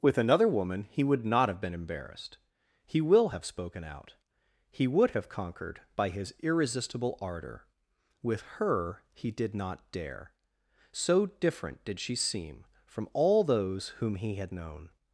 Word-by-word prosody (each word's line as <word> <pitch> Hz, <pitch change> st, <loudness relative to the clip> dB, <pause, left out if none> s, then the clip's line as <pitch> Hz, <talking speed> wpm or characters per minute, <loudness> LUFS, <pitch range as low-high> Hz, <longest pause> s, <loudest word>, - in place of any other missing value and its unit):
With 140 Hz, -2 st, +5 dB
another 125 Hz, -, +7 dB
woman 100 Hz, -, -1 dB
he 145 Hz, -, 0 dB
would 140 Hz, -4 st, +3 dB
not 120 Hz, +4 st, +5 dB
have 95 Hz, -1 st, -5 dB
been 90 Hz, -2 st, -4 dB
embarrassed; 85 Hz, -4 st, -10 dB, 0.5 s
he 160 Hz, -, +1 dB
will 210 Hz, +8 st, +7 dB
have -, -, -8 dB
spoken 90 Hz, -1 st, -8 dB
out; 75 Hz, -2 st, -14 dB, 0.6 s
he 130 Hz, -, +1 dB
would 185 Hz, -, +5 dB
have -, -, -3 dB
conquered 90 Hz, -5 st, -9 dB
by 100 Hz, -2 st, +1 dB
his 100 Hz, 0 st, -7 dB
irresistible 130 Hz, -6 st, 0 dB
ardor; 90 Hz, -4 st, -9 dB, 0.5 s
with -, -, -2 dB, 0.2 s
her 85 Hz, +1 st, 0 dB
he 120 Hz, -, -5 dB
did 110 Hz, 0 st, -4 dB
not 95 Hz, -2 st, -7 dB
dare, -, -, -9 dB, 0.6 s
so 190 Hz, +4 st, +4 dB
different 175 Hz, -4 st, -3 dB
did 100 Hz, -4 st, -7 dB
she 125 Hz, -, -3 dB
seem 85 Hz, -, -2 dB, 0.2 s
from -, -, -8 dB
all 195 Hz, +9 st, +6 dB
those 95 Hz, -, 0 dB
whom 110 Hz, -4 st, -2 dB
he 105 Hz, +1 st, -4 dB
had 95 Hz, -2 st, -8 dB
known. 80 Hz, -2 st, -12 dB
105 Hz, 160 wpm, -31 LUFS, 90-140 Hz, 0.6 s, another